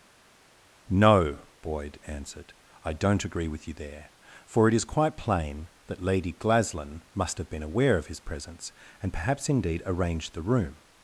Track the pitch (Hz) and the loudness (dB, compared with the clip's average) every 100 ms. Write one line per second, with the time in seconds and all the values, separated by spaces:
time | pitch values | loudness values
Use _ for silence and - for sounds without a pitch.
0 | _ _ _ _ _ _ _ _ - 92 | _ _ _ _ _ _ _ _ 0 6
1 | 107 104 78 71 - _ 82 76 73 - | 8 8 6 -2 -14 _ -8 -6 -8 -12
2 | - 73 71 - 76 - _ - 82 82 | -12 -10 -10 -16 -20 -20 _ -12 -8 0
3 | 101 101 95 90 80 78 - 78 73 71 | 2 2 0 -4 -4 -6 -10 -12 -12 -14
4 | - _ - - - 120 110 113 - - | -20 _ -20 -20 -2 4 6 4 0 0
5 | 156 - - 92 76 71 80 _ - 90 | 0 -2 -2 0 -2 -8 -12 _ -12 -4
6 | 90 95 87 80 107 117 107 82 73 80 | 0 0 -2 -4 2 2 2 -6 -10 -14
7 | - 101 90 - 85 80 76 95 135 92 | -10 -4 -4 -4 -8 -8 -4 0 2 2
8 | 73 80 - 76 78 82 - - - - | 0 -12 -10 -10 -12 -16 -18 -18 -20 -8
9 | 98 80 90 139 - 135 87 82 - 90 | -6 -4 -2 -2 0 0 0 -2 -4 -2
10 | 87 82 - - 87 127 78 73 _ _ | 0 -2 -6 -6 0 0 0 -8 _ _